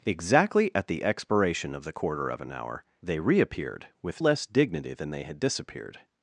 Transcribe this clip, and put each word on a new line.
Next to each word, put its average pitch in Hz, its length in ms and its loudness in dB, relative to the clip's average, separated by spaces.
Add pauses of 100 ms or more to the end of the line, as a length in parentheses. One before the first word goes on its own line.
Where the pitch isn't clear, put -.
Exactly 135 680 4
at 98 140 2
the - 160 -2
expiration 90 720 0
of 71 80 -10
the 78 100 -8
quarter 76 360 -4
of 62 120 -6
an 64 100 -10
hour, 60 320 -8 (200)
they 82 160 -2
reappeared 80 680 0 (140)
with 87 220 -6
less 151 300 2
dignity 110 480 2
than 76 160 -8
they 71 120 -8
had 76 160 -12
disappeared. - 600 -6 (240)